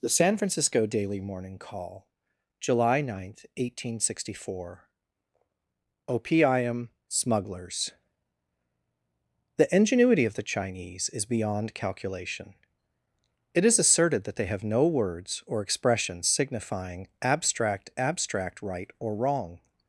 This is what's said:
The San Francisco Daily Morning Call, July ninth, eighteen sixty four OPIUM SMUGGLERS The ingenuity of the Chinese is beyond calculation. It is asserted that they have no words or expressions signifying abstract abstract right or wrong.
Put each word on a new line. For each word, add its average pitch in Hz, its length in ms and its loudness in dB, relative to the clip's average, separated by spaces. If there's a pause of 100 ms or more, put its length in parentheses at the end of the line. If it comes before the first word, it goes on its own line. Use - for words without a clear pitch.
The 120 80 -2
San 190 280 4
Francisco 151 500 0
Daily 101 340 -2
Morning 95 380 -10
Call, 95 500 -12 (500)
July 120 440 2
ninth, 98 420 -8 (140)
eighteen 117 420 -6
sixty - 480 -4
four 90 400 -10 (1200)
OPIUM 123 800 2 (220)
SMUGGLERS 95 800 -2 (1700)
The - 180 4
ingenuity 220 480 6
of 101 120 0
the 104 60 -4
Chinese 92 680 -6
is 110 160 -6
beyond 107 480 -2
calculation. 95 800 -8 (1000)
It 175 120 4
is 226 120 6
asserted 160 460 4
that - 140 -8
they 107 80 0
have 98 180 -4
no 113 240 2
words 95 580 -2
or 110 140 -4
expressions 98 720 0
signifying 95 800 -4 (140)
abstract 120 760 0
abstract 127 640 -2
right 95 280 -6 (100)
or 110 140 -4
wrong. 110 460 -2 (280)